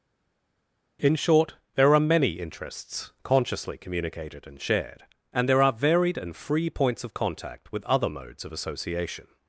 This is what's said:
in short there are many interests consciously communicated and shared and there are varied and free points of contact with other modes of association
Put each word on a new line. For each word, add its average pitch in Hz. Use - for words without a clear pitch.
in 151
short 160
there 139
are 151
many 151
interests -
consciously 123
communicated 82
and 71
shared 87
and 123
there 135
are 135
varied 165
and 87
free 160
points 127
of 120
contact 76
with 104
other 123
modes 65
of -
association -